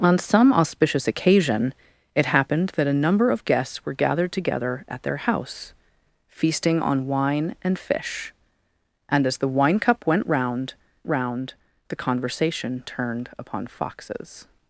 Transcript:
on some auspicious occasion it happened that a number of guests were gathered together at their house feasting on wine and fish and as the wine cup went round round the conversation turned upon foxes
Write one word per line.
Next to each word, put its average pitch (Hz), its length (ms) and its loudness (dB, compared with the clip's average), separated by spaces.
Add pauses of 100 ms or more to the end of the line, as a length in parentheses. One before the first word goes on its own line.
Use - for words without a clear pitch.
on 180 160 6
some 233 340 6
auspicious - 560 2
occasion 131 680 2 (400)
it 143 100 2
happened 151 440 0
that 147 180 0
a 139 60 2
number 185 360 2
of 226 160 -2
guests 131 400 -2
were 147 80 -6
gathered 143 380 0
together 127 560 -4
at - 160 -12
their 143 140 -4
house - 580 -4 (520)
feasting 165 540 -2
on 135 240 -2
wine 139 560 -2
and 185 160 -2
fish - 560 -6 (760)
and 143 200 2
as 131 100 -2
the 143 100 0
wine 139 320 2
cup - 280 0
went 165 180 2
round 131 480 -2 (320)
round 127 480 -4 (360)
the - 60 -6
conversation 127 920 -4
turned 120 500 -6
upon - 300 -8
foxes - 800 -10 (240)